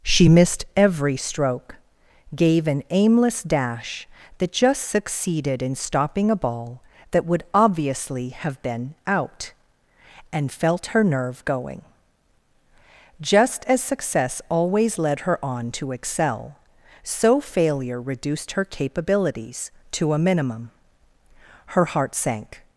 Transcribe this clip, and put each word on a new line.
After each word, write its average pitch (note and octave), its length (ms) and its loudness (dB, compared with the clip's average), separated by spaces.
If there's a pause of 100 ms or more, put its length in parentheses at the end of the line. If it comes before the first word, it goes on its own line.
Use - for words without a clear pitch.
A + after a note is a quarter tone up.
She - 240 6
missed E3+ 400 6 (100)
every D#3 400 2
stroke, C3 600 -4 (580)
gave D#3+ 340 4
an C#3+ 220 0
aimless A3+ 540 4
dash B2+ 640 -4 (300)
that F3+ 160 -2
just - 360 2
succeeded D3 720 -2
in C3 140 -2
stopping F3 560 0
a G#3+ 40 2
ball A#2+ 460 -6 (300)
that F3 140 2
would E3+ 180 0 (100)
obviously D3 760 2
have C3+ 320 -6
been B2 320 -6 (120)
"out," - 460 -4 (800)
and C#3+ 180 -2
felt E3+ 380 -2
her A3 160 2
nerve B2+ 400 0
going. C3+ 380 -4 (1400)
Just G#3 460 2
as B3+ 180 2
success - 640 -2
always F#3 500 0
led D3 240 0
her F3 220 -2
on A#2+ 280 -4
to C3+ 200 -8
excel, B2 680 -4 (440)
so B3 380 2
failure C3+ 580 -2
reduced C#3 520 -6
her G3 120 -2
capabilities D3+ 1080 -4 (200)
to D#3 240 0
a D3+ 40 0
minimum. C#3 520 0 (1040)
Her F3+ 120 4
heart C#3+ 280 -2
sank. - 480 -6 (140)